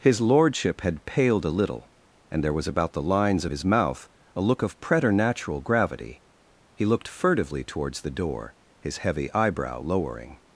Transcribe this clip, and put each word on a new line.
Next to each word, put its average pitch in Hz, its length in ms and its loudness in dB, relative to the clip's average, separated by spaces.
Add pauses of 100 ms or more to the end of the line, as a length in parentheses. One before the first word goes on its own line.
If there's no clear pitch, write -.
His 120 180 6
lordship 123 640 4
had 82 240 -2
paled 117 400 2
a 80 60 0
little, 85 400 -2 (400)
and 78 120 -2
there 76 80 0
was 78 160 -2
about 82 260 0
the 76 100 -4
lines 95 420 2
of 85 80 -4
his 73 140 -6
mouth 95 440 0 (280)
a 90 40 -2
look 113 220 2
of - 160 -4
preternatural 110 800 0
gravity. 73 640 -2 (500)
He 107 120 -2
looked 113 240 0
furtively 78 560 0
towards 69 360 -6
the 80 80 -6
door, 67 460 -6 (240)
his - 200 -8
heavy 73 340 -2
eyebrow 73 480 0
lowering. 69 580 -4 (180)